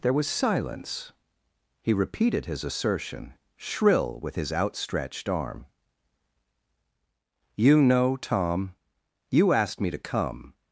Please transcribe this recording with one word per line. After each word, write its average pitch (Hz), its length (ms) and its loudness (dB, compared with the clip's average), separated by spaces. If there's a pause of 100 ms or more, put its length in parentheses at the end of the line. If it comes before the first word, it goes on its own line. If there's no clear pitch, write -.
There 123 120 2
was 143 140 0
silence. - 840 -4 (680)
He 113 120 0
repeated 98 520 0
his 73 180 -6
assertion, 71 720 -4 (200)
shrill 82 680 0
with 78 140 -6
his 76 160 -2
outstretched 82 800 -4
arm. 64 380 -4 (1900)
"You 143 260 6
know, 127 360 4
Tom, 92 580 -2 (540)
you 165 240 4
asked 110 280 0
me 92 100 0
to - 80 -6
come." 65 560 -4 (180)